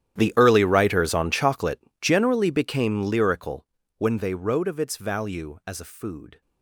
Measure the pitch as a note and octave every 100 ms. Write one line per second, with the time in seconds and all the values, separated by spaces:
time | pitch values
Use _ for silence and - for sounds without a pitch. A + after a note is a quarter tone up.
0 | _ - A2 - B2 G#2+ F#2+ F#2+ G2+ F#2
1 | E2 F2 E2 - C#3 C3+ E2+ C#2 _ _
2 | - F3 A#3+ A#3+ G3 D3 C#3+ C#3 A2+ G#2+
3 | G2 A2+ G#2 E2+ - C2+ _ _ _ _
4 | A2 A2+ G2 F#2 F#2+ C#3 F3+ D3+ D3 -
5 | G2+ G2+ G#2+ F2+ D2+ D2 - F#2+ E2+ -
6 | A2 D#2 - - _ _